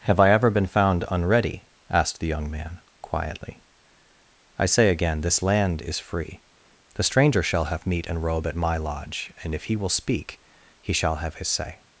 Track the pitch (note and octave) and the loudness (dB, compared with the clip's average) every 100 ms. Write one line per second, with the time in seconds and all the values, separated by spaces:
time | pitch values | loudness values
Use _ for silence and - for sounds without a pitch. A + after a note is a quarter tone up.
0 | - F#2+ G2 G#2+ A#2+ G#2 F#2+ G#2+ G2 F2+ | 2 6 8 8 6 4 2 4 4 2
1 | - F2+ F2 A#2 - - _ _ _ E2+ | 0 0 2 2 0 -8 _ _ _ 0
2 | D#2+ - E2 D2+ D2+ D2+ D#2+ F2+ _ _ | 0 -4 -4 -4 -4 -8 -10 -14 _ _
3 | - D#2 D#2+ - - - _ _ _ _ | -6 -4 -4 -8 -14 -16 _ _ _ _
4 | _ _ _ _ _ - F#2 - G#2+ E2 | _ _ _ _ _ -2 0 4 4 4
5 | E2+ D#2 E2+ - F#2 G#2 G2 E2 - - | 0 0 0 0 2 2 2 -2 -6 -10
6 | - F2 D#2 F#2 _ _ _ _ _ - | -6 -8 -8 -12 _ _ _ _ _ -4
7 | - - C#3+ G2 - F2 D2+ E2 F#2+ F2 | 0 4 4 2 0 -2 -2 -4 -2 -4
8 | D#2+ E2 E2 E2 D#2 E2+ E2+ E2 D#2 D2 | -4 -4 -2 -2 -4 -2 -2 -2 -4 -8
9 | - - - - E2 D#2+ - G#2+ G2 - | -8 -10 -12 -10 -8 -6 -4 -4 -2 -2
10 | - E2+ - - _ _ _ _ - F#2 | -2 -4 -6 -18 _ _ _ _ -4 -2
11 | E2 D#2 D#2+ - - - D#2+ - _ _ | 0 -2 -6 -6 -6 -4 -6 -14 _ _